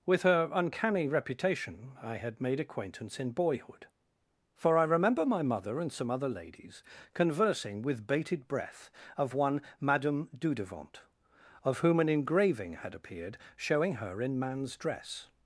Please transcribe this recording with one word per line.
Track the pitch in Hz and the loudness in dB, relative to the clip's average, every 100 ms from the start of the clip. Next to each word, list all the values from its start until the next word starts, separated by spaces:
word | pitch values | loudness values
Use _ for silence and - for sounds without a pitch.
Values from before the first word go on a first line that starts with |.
With | - 185 | 4 4
her | 185 175 160 | 6 6 4
uncanny | 185 175 - 220 196 143 | 2 0 0 0 2 2
reputation | 147 - 127 190 165 - 87 127 131 | 0 -2 -2 0 0 -6 -10 -14 -12
I | 110 110 | -8 -6
had | 117 110 | -6 -4
made | 127 135 | -2 -2
acquaintance | 147 - 98 - 110 - | -4 -6 -8 -10 -12 -6
in | 127 | -4
boyhood, | 117 170 127 - - - _ _ _ _ _ _ | 0 0 0 -6 -20 -20 _ _ _ _ _ _
for | _ 170 160 | _ 4 6
I | |
remember | 160 165 196 254 | 6 6 6 4
my | 294 202 | 2 2
mother | 139 110 101 135 | 2 0 0 -4
and | 170 | -4
some | - 120 | -4 -2
other | 127 139 | 0 -2
ladies | 98 82 - - - - - - | -4 -10 -16 -18 -20 -20 -20 -14
conversing | - 170 151 214 - 107 101 | 2 2 4 2 2 -6 -4
with | 127 123 104 | -4 -4 -2
bated | 143 156 170 - | -2 0 -6 -4
breath | 131 - - - - - | -6 -6 -12 -20 -20 -12
of | - 139 | -4 -2
one | 131 139 143 - - | 2 2 0 -4 -4
Madame | 139 143 143 143 160 127 | 0 2 2 -2 -6 -4
Dudevant, | 165 120 95 90 71 - - _ _ _ - - | -4 -2 -6 -10 -14 -18 -20 _ _ _ -20 -4
of | 135 127 | -2 2
whom | 170 165 | 4 4
an | 156 | 4
engraving | 151 139 170 202 120 90 | 2 2 4 4 2 -6
had | 78 - | -8 -10
appeared | - - 90 87 110 - | -12 -12 -10 -10 -12 -20
showing | - - 151 180 | -12 0 0 0
her | 120 104 95 | -2 -6 -4
in | 127 131 | -2 -2
man's | 131 131 135 | -4 -4 -8
dress. | - 160 123 - - - _ | -6 -6 -6 -10 -14 -14 _